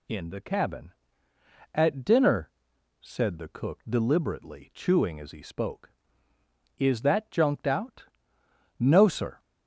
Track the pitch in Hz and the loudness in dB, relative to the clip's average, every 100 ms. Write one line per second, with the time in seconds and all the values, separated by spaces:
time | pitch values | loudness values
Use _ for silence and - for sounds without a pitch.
0 | - 104 85 98 - 196 127 67 71 _ | -8 -8 -6 -10 -6 -4 -4 -6 -16 _
1 | _ _ _ _ _ _ - - 160 143 | _ _ _ _ _ _ -10 0 0 0
2 | 127 240 233 104 - _ _ _ _ _ | 2 4 4 2 -4 _ _ _ _ _
3 | - - 110 82 92 - 101 - - 120 | -14 -2 -2 -2 -12 -8 -8 -8 -4 -2
4 | 113 165 131 80 78 73 - - - 185 | 2 0 0 -6 -10 -16 -16 -6 0 2
5 | 98 76 73 76 - - 107 - - _ | 2 -4 -12 -14 -14 -6 -6 -6 -20 _
6 | _ _ _ _ _ _ _ _ 135 117 | _ _ _ _ _ _ _ _ -2 0
7 | 135 190 _ - 151 139 - 147 247 - | 0 -2 _ -2 0 0 -2 -4 -6 -16
8 | - _ _ _ _ _ _ _ 123 165 | -20 _ _ _ _ _ _ _ 4 6
9 | 208 - - - _ _ | 6 2 -8 -10 _ _